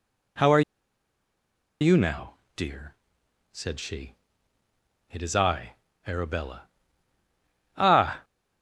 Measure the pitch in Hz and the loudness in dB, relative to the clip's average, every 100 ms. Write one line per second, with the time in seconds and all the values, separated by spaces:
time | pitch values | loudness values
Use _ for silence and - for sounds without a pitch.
0 | _ _ _ - 143 151 151 _ _ _ | _ _ _ 0 4 4 2 _ _ _
1 | _ _ _ _ _ _ _ _ 151 180 | _ _ _ _ _ _ _ _ 4 4
2 | 85 69 - _ _ - 78 71 73 _ | 2 -2 -14 _ _ -10 -8 -8 -16 _
3 | _ _ _ _ _ - - 76 - 73 | _ _ _ _ _ -12 -10 -10 -10 -12
4 | 65 _ _ _ _ _ _ _ _ _ | -14 _ _ _ _ _ _ _ _ _
5 | _ 85 87 101 92 82 60 _ _ _ | _ -10 -2 2 2 0 -10 _ _ _
6 | - 87 82 85 69 62 - _ _ _ | -8 -6 -4 -6 -8 -14 -20 _ _ _
7 | _ _ _ _ _ _ _ - 196 156 | _ _ _ _ _ _ _ 0 4 6
8 | 87 - _ _ _ _ | 4 -6 _ _ _ _